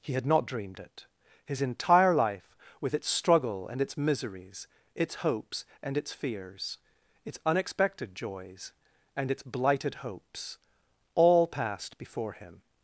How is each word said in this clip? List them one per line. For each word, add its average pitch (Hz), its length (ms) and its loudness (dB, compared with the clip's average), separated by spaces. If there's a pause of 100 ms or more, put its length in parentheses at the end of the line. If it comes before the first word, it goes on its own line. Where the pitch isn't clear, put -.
He - 120 -6
had 123 120 -4
not 147 200 4
dreamed 101 360 -8
it. - 260 -18 (400)
His 139 160 -4
entire 175 520 6
life, 107 420 0 (240)
with 135 140 -2
its - 160 -4
struggle 120 580 2
and 123 140 -4
its - 160 -2
miseries, 104 680 -4 (280)
its - 200 -2
hopes - 500 -2 (180)
and 139 140 -2
its - 160 -4
fears, 98 640 -8 (480)
its - 200 -12
unexpected 165 680 0
joys 95 560 -10 (440)
and 135 140 -2
its - 140 -2
blighted 135 520 0
hopes, - 600 -12 (560)
all 170 340 8
passed 110 500 -6
before 110 340 -8
him. 92 300 -16 (220)